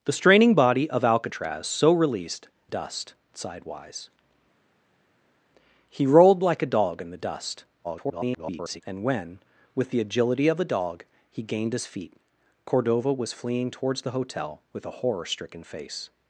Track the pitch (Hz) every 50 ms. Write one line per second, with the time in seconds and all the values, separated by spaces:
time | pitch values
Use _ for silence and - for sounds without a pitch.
0 | _ - 139 - - 185 190 214 226 240 220 160 131 123 123 131 - - - 123
1 | 120 117 113 113 - - - - 85 80 78 80 - - - - 143 156 170 170
2 | 165 147 120 95 85 82 - - - _ _ _ _ _ - 95 78 - - -
3 | - - _ _ _ _ _ - - 95 87 87 - 80 76 71 71 85 - -
4 | - _ _ _ _ _ _ _ _ _ _ _ _ _ _ _ _ _ _ _
5 | _ _ _ _ _ _ _ _ _ _ _ _ _ _ _ _ _ _ _ -
6 | 143 131 139 165 180 190 196 180 185 175 160 - 160 131 120 110 101 90 82 87
7 | 90 85 90 85 - 98 80 - - - - - - _ _ _ _ 87 82 82
8 | - 139 - 85 123 123 123 - 82 80 87 80 85 - - - _ 101 95 95
9 | 104 131 135 107 85 82 90 98 _ _ _ _ _ _ _ 131 123 - 127 120
10 | 110 104 107 123 117 120 123 127 143 160 160 160 185 151 123 98 90 87 85 87
11 | - _ _ _ _ _ _ - 113 104 117 107 110 113 117 120 - - - 101
12 | 87 - _ _ _ _ _ _ _ _ _ _ _ - - 127 117 117 117 120
13 | 120 139 139 131 117 110 - - - 120 123 123 123 123 - - 131 131 131 -
14 | - 127 117 131 127 131 - - - 151 151 - _ _ _ 107 - 82 - -
15 | - 127 110 87 82 - - - 87 - - 82 82 - - 82 71 69 - -
16 | - - _ _ _